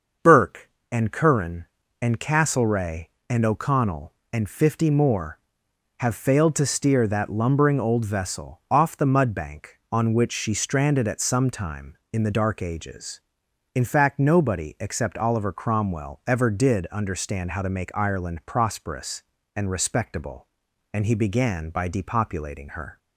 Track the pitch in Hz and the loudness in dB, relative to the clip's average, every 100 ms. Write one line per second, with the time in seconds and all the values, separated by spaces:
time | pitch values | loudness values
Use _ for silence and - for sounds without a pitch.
0 | _ _ 170 147 90 - - _ _ 117 | _ _ 8 8 8 -6 -20 _ _ -2
1 | 107 - 160 123 85 85 85 _ _ _ | -2 2 2 2 0 -8 -12 _ _ _
2 | 120 113 - 156 156 131 113 101 87 82 | -2 -2 0 2 2 2 2 0 -2 -6
3 | 80 _ _ 117 113 107 - 135 110 78 | -12 _ _ 0 0 0 0 0 0 -4
4 | 78 _ _ 117 104 - 156 - 160 143 | -10 _ _ -4 -4 2 0 2 2 4
5 | 147 101 78 - _ _ _ _ _ _ | 4 2 -4 -12 _ _ _ _ _ _
6 | 123 - - 139 160 143 139 - 143 135 | -4 -2 2 4 4 2 -2 0 2 2
7 | 110 104 104 107 120 139 147 143 110 120 | 2 0 -2 -2 2 4 4 2 0 0
8 | 107 101 92 - 69 - _ 131 160 - | 0 -4 -4 -8 -12 -18 _ 2 2 0
9 | 139 135 131 92 73 73 - _ _ 113 | 2 2 2 -2 -8 -12 -20 _ _ -2
10 | 113 113 117 - - 104 - 135 143 139 | 2 2 0 -2 -4 -4 -2 0 2 2
11 | 107 80 - 127 131 - 87 71 69 - | 0 -2 -2 0 0 -2 -8 -8 -14 -20
12 | _ 113 107 104 107 - 90 82 65 57 | _ -2 0 2 0 -2 -6 -8 -10 -14
13 | - - _ _ _ _ _ 131 123 151 | -16 -16 _ _ _ _ _ -2 2 4
14 | 139 - 139 175 131 87 76 - 101 - | 2 2 4 4 4 -2 -6 -8 -8 -4
15 | 113 - 113 117 101 - - 110 101 82 | -4 0 0 0 -2 -4 0 0 0 -4
16 | 71 71 - 123 123 101 135 107 85 104 | -8 -10 -4 0 2 2 2 2 -2 -6
17 | 98 92 - 98 90 95 95 95 90 - | -4 -6 -4 -4 -4 -4 -2 -4 -4 -2
18 | 101 95 87 85 - 123 113 - - 67 | -2 -2 -4 -8 -4 0 0 -2 -10 -10
19 | - - _ _ _ - 98 92 - 127 | -10 -14 _ _ _ -6 -4 -2 -2 -2
20 | - 90 71 64 _ _ _ _ _ 104 | -4 -8 -8 -14 _ _ _ _ _ -2
21 | 104 110 110 110 127 87 80 90 90 95 | 0 2 2 2 0 -2 -4 -4 -4 -4
22 | - 113 110 85 73 71 73 82 76 - | -2 -2 -2 -4 -8 -12 -12 -12 -14 -16
23 | _ | _